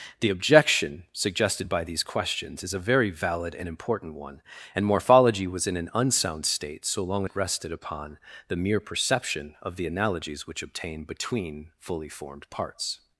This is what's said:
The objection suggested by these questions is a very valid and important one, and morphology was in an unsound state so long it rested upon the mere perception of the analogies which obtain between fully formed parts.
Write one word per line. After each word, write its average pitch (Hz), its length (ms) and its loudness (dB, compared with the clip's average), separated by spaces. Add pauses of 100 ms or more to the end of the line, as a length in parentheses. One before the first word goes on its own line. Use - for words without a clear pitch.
(180)
The 110 100 2
objection 92 720 6 (100)
suggested 98 560 0
by 87 140 2
these 82 200 -2
questions - 600 -4
is 90 100 -6
a 98 60 -2
very 113 300 4
valid 85 460 -2
and 82 120 -8
important 85 460 -4
one, 71 280 -12 (340)
and 101 100 2
morphology 104 640 8
was 90 200 -4
in 92 100 -2
an 85 160 -4
unsound 101 520 0
state - 400 -4
so - 180 -2
long 95 220 0
it 95 120 -6
rested 92 360 -2
upon 76 460 -10 (300)
the 92 80 -2
mere 98 240 2
perception 80 840 -4
of 90 140 -8
the 90 120 -4
analogies 82 600 -2
which - 160 -10
obtain 78 400 -10
between 80 760 -8
fully 78 300 -6
formed 71 400 -14
parts. - 500 -8 (200)